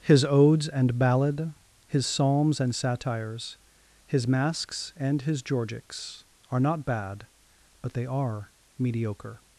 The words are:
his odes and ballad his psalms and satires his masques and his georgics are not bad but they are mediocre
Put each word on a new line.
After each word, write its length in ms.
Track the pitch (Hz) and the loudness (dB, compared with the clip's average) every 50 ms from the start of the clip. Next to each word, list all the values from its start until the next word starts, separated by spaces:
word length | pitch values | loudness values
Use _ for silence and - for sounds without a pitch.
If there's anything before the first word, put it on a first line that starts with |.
his 240 | - - 156 135 135 | 6 6 6 6 6
odes 420 | 139 143 139 143 147 160 156 147 | 4 6 6 8 8 6 4 0
and 300 | 151 143 135 127 123 120 | -4 0 2 2 2 2
ballad 560 | 120 127 127 127 131 139 147 147 147 160 165 147 _ _ _ _ _ _ | 2 2 4 4 2 2 0 -2 -4 -6 -8 -8 _ _ _ _ _ _
his 180 | _ - 139 127 | _ -2 -2 0
psalms 540 | - - - 143 135 139 143 151 156 143 - | 0 0 2 2 2 4 4 2 2 2 2
and 140 | 131 123 120 | 0 -2 -2
satires 840 | - - 127 123 120 - 131 117 113 110 110 113 117 - - - _ _ _ _ _ _ _ _ _ _ | -2 -2 -4 -4 -4 -4 -6 -6 -4 -6 -8 -10 -10 -12 -14 -16 _ _ _ _ _ _ _ _ _ _
his 200 | - - 135 113 | -2 -2 0 2
masques 680 | 123 131 131 135 156 165 - - - - - - - - | 2 2 2 2 0 -2 -4 -8 -8 -10 -12 -12 -12 -10
and 240 | - 135 135 143 147 | -6 -4 -2 -2 -2
his 220 | 127 156 156 135 | -2 -2 -4 -4
georgics 840 | - - 143 123 117 107 113 113 _ _ - - - - - - - _ _ _ _ _ | -4 -4 -2 -2 -2 -4 -8 -12 _ _ -16 -14 -14 -14 -16 -18 -20 _ _ _ _ _
are 100 | 131 127 | 0 0
not 260 | 131 147 165 160 135 | 2 2 0 -2 -4
bad 400 | - 123 110 101 95 101 104 - _ _ _ _ _ _ _ _ _ _ _ | -4 -4 -4 -4 -8 -10 -12 -16 _ _ _ _ _ _ _ _ _ _ _
but 120 | - 123 - | -12 -8 -6
they 120 | 123 120 | -6 -6
are 440 | 127 131 139 139 120 107 104 101 - _ _ _ _ _ - | -4 -2 -2 -2 -2 -4 -6 -10 -14 _ _ _ _ _ -4
mediocre 640 | 127 123 113 113 117 107 101 - - 107 110 - _ _ _ | -2 -2 0 -2 -4 -4 -6 -8 -12 -18 -18 -18 _ _ _